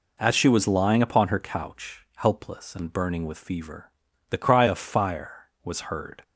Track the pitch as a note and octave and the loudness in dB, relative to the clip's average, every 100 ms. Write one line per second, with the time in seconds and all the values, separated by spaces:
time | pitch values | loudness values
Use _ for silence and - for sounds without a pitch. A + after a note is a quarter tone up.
0 | _ _ A2 - C#3+ A2+ G2+ F#2+ G2 A2+ | _ _ 0 4 4 4 4 2 4 4
1 | A#2 A#2 G2 G2 - F#2+ F2+ - - - | 4 2 2 -2 -4 -8 -8 -14 -18 -18
2 | _ - A2 G2+ - F#2 - G2 E2+ F#2+ | _ 0 0 0 -10 -16 -14 -10 -6 -4
3 | F2+ E2+ D#2+ D#2 - F2 D#2 D2 - _ | -4 -4 -6 -10 -8 -8 -8 -16 -20 _
4 | _ _ _ - - B2 A#2+ - - A2 | _ _ _ -2 4 6 4 2 -2 0
5 | G2 E2+ - - _ _ F2 E2+ - D#2+ | 0 -4 -10 -18 _ _ -10 -8 -6 -8
6 | - - _ | -10 -18 _